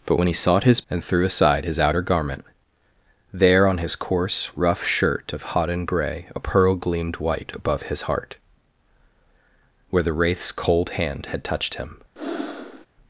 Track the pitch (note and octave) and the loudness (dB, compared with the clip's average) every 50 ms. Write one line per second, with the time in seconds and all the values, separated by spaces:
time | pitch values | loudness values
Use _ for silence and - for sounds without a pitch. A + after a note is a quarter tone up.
0 | _ - D#2+ D2+ F2 F2+ E2 - - F2+ F2 G2 - B2+ A#2+ - - _ F2 F2 | _ 0 2 2 2 2 2 2 4 4 2 4 4 4 4 4 0 _ -6 -6
1 | - - F#2 F2 F2+ F#2 - - F#2 D2+ D2 C#2+ - F2 D#2 D#2 D2+ D2 D2 F2 | -2 0 0 2 2 2 4 4 4 4 4 2 -2 -4 0 2 2 2 2 0
2 | F2 - F#2 E2 D#2 C#2 C2 A#1+ - - _ _ _ _ _ _ _ _ _ _ | 0 0 0 0 0 -4 -6 -8 -12 -20 _ _ _ _ _ _ _ _ _ _
3 | _ _ _ _ _ _ - F2+ F#2 F2+ F#2 F#2+ G2 G2 F#2 E2+ E2+ E2 - - | _ _ _ _ _ _ 0 4 6 6 6 6 4 4 2 0 -2 -2 -4 -4
4 | - - F#2+ F2 F2+ F#2+ - - - - - D2 E2+ F2 F2 - - - - - | -2 -2 -2 -2 0 0 -2 -4 -4 -6 -4 0 2 2 2 0 -2 -4 0 2
5 | - E2 C#2+ - - - - D2+ - - - F2 D#2+ E2 F2 F2 F2 E2+ F#2 E2+ | 2 0 0 -2 -6 -8 -10 -10 -10 -2 -2 0 0 0 -2 -4 -2 -2 -2 -2
6 | D2 C#2 D2 D#2+ E2+ - - - - - - G2 F#2 F#2+ F#2+ F2+ - F2+ E2+ E2+ | -2 -2 -6 -8 -12 -12 -12 -8 -8 2 4 4 4 4 2 2 -2 -2 -2 0
7 | E2 E2 E2 - D2+ E2 D#2 - - - - - - D#2 D2 C#2+ - - D2+ - | -2 -4 -4 -4 -2 -2 -2 -2 -6 -10 -14 -6 -2 -2 -2 -2 -4 -6 -6 -4
8 | - - D2 - - _ - _ _ _ _ _ _ _ _ _ _ _ _ _ | -2 -2 -4 -4 -4 _ -20 _ _ _ _ _ _ _ _ _ _ _ _ _
9 | _ _ _ _ _ _ _ _ _ _ _ _ _ _ _ _ _ _ - F2+ | _ _ _ _ _ _ _ _ _ _ _ _ _ _ _ _ _ _ 0 0
10 | D#2+ E2+ D#2 D#2+ E2+ E2+ F2 - - - - - - - F2 E2+ F2+ - - - | 0 0 0 2 2 0 0 0 -2 -4 -4 -2 0 2 2 2 2 -2 -2 -4
11 | E2+ D2 C#2 D2 - - - - - - D#2+ D2+ - - - - - - - - | -4 -4 -4 -8 -8 -8 -8 -8 -4 -4 -4 -4 -2 -6 -6 -8 -8 -12 -14 -20
12 | - _ _ - - - - - - - - - - - - - - _ _ _ | -20 _ _ -12 -10 -8 -6 -8 -8 -10 -10 -14 -16 -18 -20 -20 -20 _ _ _
13 | _ | _